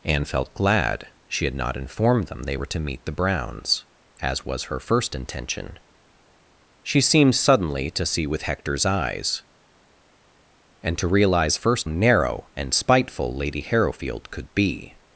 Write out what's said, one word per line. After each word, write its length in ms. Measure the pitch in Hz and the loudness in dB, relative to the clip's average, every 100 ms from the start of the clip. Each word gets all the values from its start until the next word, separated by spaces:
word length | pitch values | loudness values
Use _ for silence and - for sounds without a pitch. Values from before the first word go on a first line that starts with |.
Anne 220 | 87 73 | 0 0
felt 280 | 71 67 67 | 0 -2 -4
glad 540 | - 98 107 58 52 - _ _ | 0 2 2 0 -4 -10 _ _
she 180 | - | -4
had 100 | 71 | -2
not 220 | 65 60 62 | -2 -4 -4
informed 500 | 67 - 113 123 82 | -8 0 2 2 0
them 160 | 58 | -6
they 140 | 67 | -6
were 120 | 69 71 | -6 -4
to 120 | 85 | -4
meet 260 | 76 65 | -4 -6
the 80 | - | -8
Browns, 720 | 73 92 90 58 55 - - - _ _ _ | -2 0 0 -4 -10 -6 -6 -6 _ _ _
as 240 | 67 67 | -4 -4
was 200 | - 65 | -4 -6
her 140 | - 67 | -6 -8
first 360 | - 117 - | 0 0 0
intention. 640 | 69 65 67 62 - - - _ _ _ _ _ _ _ _ _ _ | -8 -8 -8 -8 -8 -10 -14 _ _ _ _ _ _ _ _ _ _
She 180 | - 143 | 0 2
seemed 340 | - 160 139 | 4 6 6
suddenly 560 | 117 - 127 82 69 71 | 6 4 4 4 -2 -4
to 160 | - 82 | -4 -4
see 200 | - 76 | -2 -2
with 160 | 76 | -2
Hector's 420 | - 73 - 71 | -4 -6 -4 -2
eyes, 580 | 95 98 64 50 - - _ _ _ _ _ _ _ _ _ _ _ _ _ _ | 0 0 -2 -4 -6 -6 _ _ _ _ _ _ _ _ _ _ _ _ _ _
and 160 | - 82 | -4 -2
to 100 | 87 | 2
realize 500 | 98 101 87 80 | 4 4 4 2
first 360 | - 113 120 78 | 0 0 0 -2
narrow 640 | 80 113 107 62 - - - | 2 4 4 2 -2 -8 -8
and 180 | 69 | -4
spiteful 600 | - - 131 - - 64 67 | -2 4 2 2 -4 -4 -2
Lady 260 | 73 71 | -4 -4
Harrowfield 680 | - 113 82 - 67 57 - | 0 2 2 -2 -8 -8 -10
could 240 | - 62 | -12 -4
be. 420 | - 101 - - - _ | 2 2 0 -12 -20 _